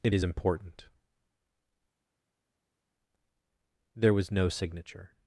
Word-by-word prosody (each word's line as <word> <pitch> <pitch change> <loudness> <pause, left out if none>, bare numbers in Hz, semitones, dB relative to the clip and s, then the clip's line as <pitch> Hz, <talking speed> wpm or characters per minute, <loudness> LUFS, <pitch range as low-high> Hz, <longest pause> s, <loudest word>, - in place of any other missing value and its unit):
It 115 -4 +3
is 95 -2 +3
important." 90 -1 -3 3.1
There 110 -2 +6
was 100 -3 0
no 95 -3 +2
signature. 85 -1 -8
95 Hz, 80 wpm, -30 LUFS, 85-100 Hz, 3.1 s, There